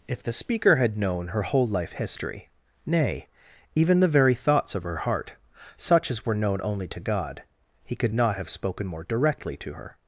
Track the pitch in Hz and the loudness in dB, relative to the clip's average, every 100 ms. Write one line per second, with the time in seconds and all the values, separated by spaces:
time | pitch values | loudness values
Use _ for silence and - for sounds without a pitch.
0 | - 123 - - - 226 208 143 120 107 | -6 -6 -4 -4 -2 2 4 6 2 2
1 | 98 90 87 104 95 139 120 98 82 - | 0 0 -2 -4 0 2 2 0 -4 -6
2 | 107 - 73 71 - _ _ _ - 170 | -6 -4 -6 -8 -16 _ _ _ -2 0
3 | 120 69 - _ - - _ 156 160 180 | 0 -2 -10 _ -20 -20 _ 0 4 4
4 | 180 147 131 123 - 147 - 95 87 80 | 6 6 4 4 2 2 0 -6 -4 -4
5 | 117 92 - - _ - - - - 113 | -2 -4 -6 -18 _ -20 -20 -10 2 2
6 | - 117 - 107 104 98 107 104 90 - | 2 -6 -2 0 0 0 -2 -4 -6 -6
7 | 110 104 76 67 - _ _ _ - - | -4 -4 -4 -10 -18 _ _ _ -12 -4
8 | 113 110 117 95 90 - 95 - 98 82 | -2 2 0 0 -6 -4 -4 -4 -6 -6
9 | 80 117 151 - 85 71 - 71 55 - | -4 0 0 0 -8 -8 -10 -10 -14 -16